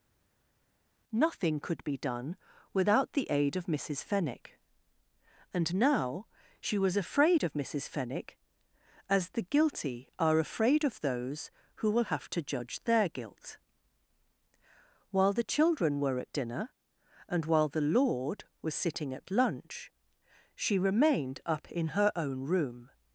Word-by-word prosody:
Nothing 205 - +1
could 170 - -5
be 145 -2 -2
done 135 +6 -4 0.4
without 205 +7 +3
the 280 - -1
aid 145 +1 +2
of 185 -1 -4
Missus 150 -2 -2
Fenwick; 185 - -3 0.9
and 170 -1 0
now 210 - +2 0.3
she 205 - -1
was 190 0 +2
afraid 290 - +4
of 165 - -2
Missus 145 0 -3
Fenwick, 130 -4 -5 0.7
as 190 -2 +2
the 230 - -2
guilty 180 - 0
are 160 -1 +4
afraid 245 - +2
of 275 -6 -1
those 135 +1 -3 0.3
who 215 -1 +1
will 235 -1 +1
have - - -3
to 170 - -1
judge 125 -4 -5
their 225 -5 +3
guilt. 120 -8 -11 1.5
While 195 +1 +4
the 235 +2 0
children 290 - +2
were 135 -3 +1
at - - -8
dinner, 135 - -4 0.6
and 175 -4 0
while 155 -1 +4
the 150 +1 -1
lord 155 - +1 0.2
was 160 - -2
sitting 150 -5 -2
at 130 - -12
lunch, 250 +7 -1 0.6
she 200 -4 +1
remained 195 - +3
up 155 -2 -3
in 165 -2 -2
her 205 +5 +3
own 135 -6 -3
room. 135 -8 -1
170 Hz, 135 wpm, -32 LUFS, 140-210 Hz, 1.5 s, afraid